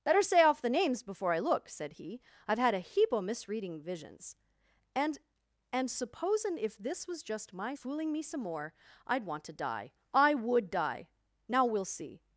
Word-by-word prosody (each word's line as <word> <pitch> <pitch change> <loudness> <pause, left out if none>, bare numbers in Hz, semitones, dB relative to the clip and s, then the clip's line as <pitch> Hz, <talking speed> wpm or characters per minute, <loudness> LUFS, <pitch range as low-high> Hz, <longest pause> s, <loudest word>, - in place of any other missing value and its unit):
"Better 315 +7 +7
say 360 -3 +7
off 300 -2 +7
the 240 - +1
names 270 - +2
before 190 -3 -1
I 165 - +1
look," - - +1
said 150 0 -8
he. 190 +9 -12 0.3
"I've 215 +1 +2
had 245 -1 +5
a 195 - 0
heap 405 - +2
o' 225 - +2
misreading 205 -5 -5
visions. 170 -1 -10 0.6
And 285 +2 0 0.5
and 255 0 +1
supposin' 345 - -1
if 220 0 -4
this 265 - -6
was 345 -3 -7
just 215 -1 -7
my 215 +9 -5
fooling 290 +3 -4
me 310 +1 -2
some 305 -2 -6
more 160 -4 -6 0.3
I'd 245 -3 0
want 150 -2 -6
to 165 - -11
die. 115 -8 -6 0.2
I 290 +2 +8
would 240 -6 +2
die! - - -2 0.4
Now 255 +2 +5
we'll 210 -5 0
see. - - -8
240 Hz, 190 wpm, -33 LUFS, 190-295 Hz, 0.6 s, I